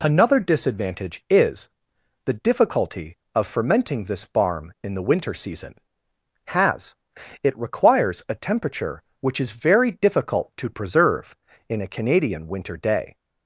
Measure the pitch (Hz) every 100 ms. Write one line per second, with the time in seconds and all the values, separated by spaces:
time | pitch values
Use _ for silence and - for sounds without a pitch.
0 | 151 151 240 269 185 156 143 104 98 92
1 | 92 - _ 170 98 65 - _ _ _
2 | _ _ - 110 226 240 240 123 92 98
3 | 80 - _ 113 104 120 120 220 247 127
4 | 98 98 - 110 95 82 82 _ 101 95
5 | 95 175 147 85 - - - - _ _
6 | _ _ _ _ - 175 190 - - _
7 | _ - - - 139 110 117 - 202 254
8 | 104 90 - 110 - 220 - - 87 73
9 | _ _ 135 131 127 - 151 208 247 175
10 | 202 160 - 101 - - 120 - 98 156
11 | 165 76 - - _ _ _ 110 95 -
12 | 113 180 139 82 80 98 - 85 107 107
13 | - _ _ _